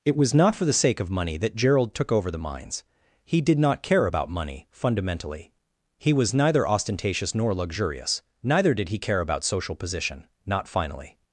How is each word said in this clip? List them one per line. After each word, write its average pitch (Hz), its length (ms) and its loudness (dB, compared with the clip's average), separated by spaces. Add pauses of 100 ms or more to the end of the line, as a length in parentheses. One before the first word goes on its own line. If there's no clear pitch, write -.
It 147 140 2
was 131 160 4
not 175 220 6
for 185 100 -2
the 143 80 2
sake - 260 2
of 90 120 -2
money 85 260 -2
that 101 180 -2
Gerald 127 380 2
took - 180 -4
over 98 200 0
the 82 80 -6
mines. 71 440 -8 (400)
He - 160 0
did 156 200 2
not 147 240 0
care 175 240 2
about 80 260 -2
money, 78 400 -8
fundamentally. 90 800 -4 (440)
He 151 160 0
was 123 200 2
neither 143 320 4
ostentatious 98 720 -2
nor 110 180 0
luxurious, 85 720 -4 (180)
neither 160 320 2
did 101 160 -2
he 101 100 -4
care 101 200 0
about 78 240 -2
social - 320 -2
position, 80 520 -6 (200)
not 98 220 -2
finally. 69 500 -6 (140)